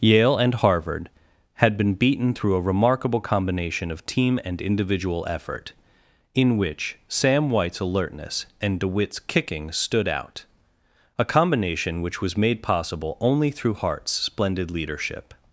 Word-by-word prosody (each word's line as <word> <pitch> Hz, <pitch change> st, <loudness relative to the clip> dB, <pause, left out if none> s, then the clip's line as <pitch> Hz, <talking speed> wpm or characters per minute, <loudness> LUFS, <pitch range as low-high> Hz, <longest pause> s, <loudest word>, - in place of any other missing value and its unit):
Yale 110 Hz, +5 st, +7 dB
and 125 Hz, -1 st, +3 dB
Harvard 90 Hz, -8 st, +1 dB, 0.4 s
had 110 Hz, -3 st, +4 dB
been 100 Hz, -2 st, +2 dB
beaten 125 Hz, +4 st, +2 dB
through 105 Hz, -5 st, 0 dB
a 90 Hz, -, +2 dB
remarkable 120 Hz, +6 st, +2 dB
combination 95 Hz, -5 st, -2 dB
of 80 Hz, +2 st, -10 dB
team 125 Hz, -1 st, +2 dB
and 90 Hz, -1 st, -6 dB
individual 95 Hz, -4 st, -1 dB
effort -, -, -7 dB, 0.6 s
in 125 Hz, -3 st, +4 dB
which 90 Hz, -7 st, -2 dB
Sam 140 Hz, +1 st, +3 dB
White's 105 Hz, -4 st, 0 dB
alertness 90 Hz, -5 st, -3 dB
and 100 Hz, -3 st, -1 dB
DeWitt's 100 Hz, +2 st, -2 dB
kicking 80 Hz, +1 st, -2 dB
stood -, -, +1 dB
out; -, -, -4 dB, 0.7 s
a -, -, +3 dB
combination 95 Hz, -, +1 dB
which 85 Hz, +1 st, -5 dB
was 95 Hz, -1 st, -3 dB
made 110 Hz, +1 st, +2 dB
possible 85 Hz, -6 st, -2 dB
only 140 Hz, +5 st, +3 dB
through 120 Hz, -6 st, -2 dB
Hart's -, -, -3 dB
splendid 95 Hz, -3 st, -1 dB
leadership. 80 Hz, -3 st, -6 dB
100 Hz, 140 wpm, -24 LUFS, 90-120 Hz, 0.7 s, Yale